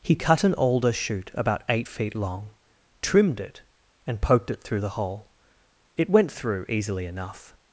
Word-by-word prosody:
He 165 Hz, -, +4 dB
cut 160 Hz, +3 st, +3 dB
an 195 Hz, -2 st, +4 dB
alder 125 Hz, -2 st, +3 dB
shoot 100 Hz, -4 st, -4 dB
about 110 Hz, -4 st, -1 dB
eight 120 Hz, 0 st, +1 dB
feet 110 Hz, -2 st, -6 dB
long, 100 Hz, 0 st, -6 dB, 0.5 s
trimmed 190 Hz, -, +4 dB
it, -, -, -12 dB, 0.4 s
and 115 Hz, -5 st, -5 dB
poked 125 Hz, -3 st, +3 dB
it -, -, -6 dB
through 105 Hz, -3 st, -3 dB
the 100 Hz, -1 st, -5 dB
hole. 105 Hz, 0 st, -6 dB, 0.7 s
It 165 Hz, +1 st, +1 dB
went 205 Hz, -5 st, +6 dB
through 100 Hz, -6 st, -4 dB
easily 100 Hz, -5 st, -3 dB
enough. 90 Hz, +2 st, -11 dB
110 Hz, 170 wpm, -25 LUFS, 100-125 Hz, 0.7 s, went